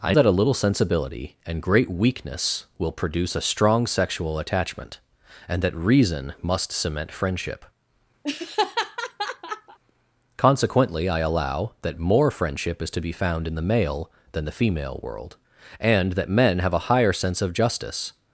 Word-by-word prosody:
I - - +2
that - - +7
a - - +8
little 105 +9 +4
sensibility 100 - -1
and 80 -1 -5
great 100 +6 +4
weakness 115 +9 0
will - - -2
produce 85 +1 -3
a - - -2
strong 110 +3 +3
sexual 85 -5 -1
attachment, 75 - -4 0.5
and 90 +1 -2
that 90 - 0
reason 85 - +3
must - - -1
cement 75 +2 -3
friendship; 95 -2 -4 2.7
consequently 125 -9 +3
I 80 - 0
allow, 80 -4 -1
that - - -5
more 115 - +4
friendship 85 +1 -4
is 80 - -3
to 90 - -4
be 85 +1 -5
found 80 -1 -2
in 80 - -7
the 80 +4 -3
male 115 -1 0 0.2
than 80 - -5
the 75 - -9
female 80 - -1
world, - - -10 0.5
and 100 -4 +4
that 95 -1 -2
men 105 -2 +4
have 95 0 0
a 85 +2 0
higher 120 0 +5
sense 90 +1 -1
of 95 -3 0
justice. 85 - -1
90 Hz, 150 wpm, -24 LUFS, 80-105 Hz, 2.7 s, a